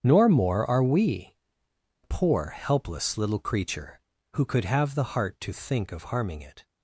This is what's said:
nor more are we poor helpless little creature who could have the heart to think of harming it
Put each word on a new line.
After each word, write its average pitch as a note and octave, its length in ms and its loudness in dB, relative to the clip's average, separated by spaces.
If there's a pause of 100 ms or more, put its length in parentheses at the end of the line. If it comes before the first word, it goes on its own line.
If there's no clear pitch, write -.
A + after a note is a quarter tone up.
nor F#3+ 260 6
more G2 380 4
are B2+ 160 2
we C3 520 0 (640)
poor A2 460 0
helpless - 720 -4
little G#2+ 200 0
creature - 600 -4 (320)
who C#3+ 140 0
could A#2+ 180 0
have C#3 300 -2
the C#3+ 180 -2
heart G#2 280 -4
to G2 120 -8
think A#2 400 -4
of E2+ 120 -12
harming F#2+ 360 -6
it - 240 -20 (180)